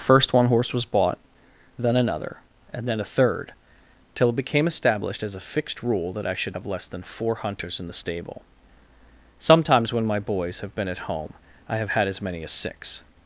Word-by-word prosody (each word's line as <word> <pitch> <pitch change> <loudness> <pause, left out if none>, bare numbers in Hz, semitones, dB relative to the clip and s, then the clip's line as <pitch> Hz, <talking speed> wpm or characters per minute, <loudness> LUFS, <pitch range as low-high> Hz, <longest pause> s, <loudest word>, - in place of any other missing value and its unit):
First 130 0 +6
one 125 -1 +6
horse 120 0 +2
was 125 -1 0
bought, - - +1 0.6
then 120 0 +1
another, 125 -2 -1 0.4
and 120 0 -7
then 115 -2 -1
a 105 - -6
third, - - +1 0.6
till 125 - +4
it 120 - -2
became 145 +3 +1
established 110 - +1
as 105 -2 -4
a - - -10
fixed 150 +6 -5
rule 105 -7 -1
that 105 +1 -6
I - - -1
should - - -4
have - - -10
less - - -2
than 90 - -9
four 115 +4 -4
hunters 90 -4 -4
in 90 - -9
the 85 - -11
stable. 85 0 -4 1.0
Sometimes 145 -8 +6
when 115 -1 0
my 105 -1 0
boys 95 -4 -3
have 100 0 -11
been 105 -3 -3
at 90 - -7
home - - -5 0.4
I 110 - -1
have 110 -2 -3
had 100 - +2
as 95 +1 -4
many 90 -4 -6
as - - 0
six. - - +3
110 Hz, 205 wpm, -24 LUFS, 95-125 Hz, 1.0 s, First